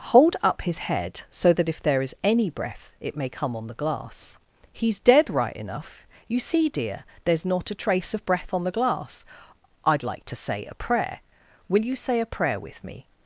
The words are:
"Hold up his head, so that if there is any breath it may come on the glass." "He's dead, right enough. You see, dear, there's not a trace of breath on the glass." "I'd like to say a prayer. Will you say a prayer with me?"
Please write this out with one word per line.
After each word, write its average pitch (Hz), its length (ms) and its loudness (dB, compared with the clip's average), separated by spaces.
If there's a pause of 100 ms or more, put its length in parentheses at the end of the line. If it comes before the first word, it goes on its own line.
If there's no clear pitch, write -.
"Hold 302 360 8
up - 220 0
his 170 160 -2
head, 95 500 -4
so - 240 4
that 165 160 0
if 156 100 -6
there 135 220 0
is 135 220 -4
any 220 260 2
breath - 400 -8 (100)
it - 160 -8
may 135 140 -4
come 131 260 -4
on 113 120 -8
the 113 80 -10
glass." - 600 -6 (380)
"He's 226 240 0
dead, 277 320 6
right 131 260 -2
enough. 107 520 -10 (200)
You 240 120 -2
see, 320 300 2
dear, 110 360 -4 (200)
there's 165 200 2
not 180 240 0
a 202 60 -8
trace 185 400 0
of 208 100 -8
breath - 260 0
on 180 120 -2
the 180 80 -2
glass." 175 540 -4 (600)
"I'd 151 160 4
like 110 240 -8
to - 100 -6
say 104 300 -4
a - 80 -14
prayer. - 460 -2 (500)
Will 208 140 2
you 254 120 -4
say 247 240 -2
a 226 60 -2
prayer 135 340 -2
with - 240 -14
me?" 101 220 -14 (200)